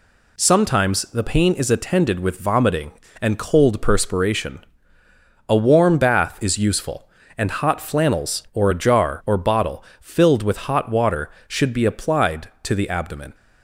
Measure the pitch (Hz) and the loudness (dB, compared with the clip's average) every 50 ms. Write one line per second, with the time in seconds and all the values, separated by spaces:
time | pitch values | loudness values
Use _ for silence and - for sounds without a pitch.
0 | _ _ _ _ _ _ _ - - - 180 202 220 - - 104 95 95 95 - | _ _ _ _ _ _ _ -4 0 2 2 2 2 0 0 0 0 0 -2 -4
1 | - - - 120 107 - - 156 170 180 170 - 131 113 117 107 - - - 185 | -6 -6 -6 -6 -6 0 0 2 2 2 0 0 0 0 0 0 0 -2 0 0
2 | 170 117 95 87 90 92 - - 87 101 104 123 127 107 90 80 73 73 - - | 2 2 0 -2 -2 -4 -4 -2 -4 -2 0 2 2 2 0 -2 -8 -10 -18 -20
3 | _ - _ - 107 110 107 - - - - 156 143 127 107 101 - - 104 95 | _ -20 _ -4 -4 -2 -2 -4 -2 2 4 4 4 4 2 2 2 2 4 2
4 | - - 98 92 92 104 110 - - 71 65 - - _ _ _ _ _ _ _ | 2 -2 -2 -2 0 0 -2 -4 -6 -8 -14 -14 -20 _ _ _ _ _ _ _
5 | _ _ _ _ _ _ _ _ _ - 113 110 110 123 147 165 175 175 170 147 | _ _ _ _ _ _ _ _ _ 0 0 2 4 6 6 6 6 4 4 2
6 | 131 123 120 101 85 - - - - 95 - - 104 104 98 - - - - - | 2 2 2 2 0 -2 -4 -6 -4 -4 -2 0 0 0 0 -2 -6 -8 -12 -12
7 | - _ _ _ _ _ - - 110 95 - - - 151 - - - - - 151 | -16 _ _ _ _ _ -8 -6 -4 -4 -4 -2 -2 -2 -2 -2 -6 -4 -2 0
8 | 160 147 104 78 73 - - - - - _ 110 101 98 95 85 - 120 120 117 | 0 0 0 -2 -4 -6 -8 -8 -10 -8 _ 0 0 0 0 2 2 2 2 4
9 | 87 73 71 - - - 104 95 90 110 107 113 98 76 69 - - - - _ | 2 0 -4 -6 -2 -2 -2 0 0 0 0 0 0 -2 -6 -10 -16 -20 -20 _
10 | _ - - - 170 165 143 110 104 104 98 - - - 139 143 - - 110 113 | _ -6 0 2 4 4 4 2 0 -2 -4 -4 -4 -4 -4 -4 -2 -2 -2 0
11 | 117 110 90 76 76 - - - _ _ - - 143 131 117 123 117 104 - - | 0 0 -2 -4 -8 -10 -14 -20 _ _ -2 -2 -2 0 0 0 0 0 -2 -2
12 | - - 156 151 120 85 80 78 - - _ _ - - 117 98 101 - 92 87 | -4 -2 0 0 0 -2 -2 -6 -12 -16 _ _ -6 -4 -2 -2 -2 -4 -4 -6
13 | 82 - 85 71 67 67 - _ _ _ _ _ | -6 -8 -12 -14 -14 -18 -20 _ _ _ _ _